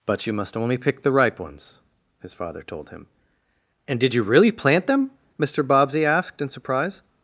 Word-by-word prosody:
"But - - -3
you 115 - -3
must 105 +1 -6
only 120 +3 -2
pick 135 +1 -3
the 140 - +2
ripe 135 -6 +2
ones," 75 -4 -14 0.4
his - - -17
father - - -11
told - - -14
him. - - -19 0.8
"And 130 -4 -4
did 130 -1 +1
you 120 - +2
really 200 - +6
plant 160 +4 +2
them?" 275 -1 0 0.3
Mister 150 0 -1
Bobbsey 140 +2 +2
asked 170 +3 0
in 145 - -4
surprise. 135 +8 -5
135 Hz, 190 wpm, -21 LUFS, 125-155 Hz, 0.8 s, really